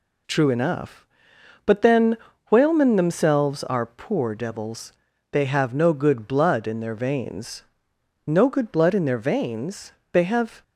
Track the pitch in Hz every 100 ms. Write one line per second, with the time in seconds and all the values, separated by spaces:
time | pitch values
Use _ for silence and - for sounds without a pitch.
0 | _ _ - - 147 120 139 170 - -
1 | _ _ _ _ - _ - 202 233 226
2 | 226 226 - _ _ 214 302 330 269 208
3 | 175 - 165 147 143 143 - 127 117 -
4 | - 196 117 107 117 110 110 113 - _
5 | _ _ _ 147 135 143 131 135 170 143
6 | 147 127 107 135 170 127 107 113 113 110
7 | 123 143 107 87 117 - _ _ _ _
8 | _ _ - 160 269 285 226 160 165 202
9 | 147 123 120 208 143 110 147 - - _
10 | _ 180 175 233 226 - _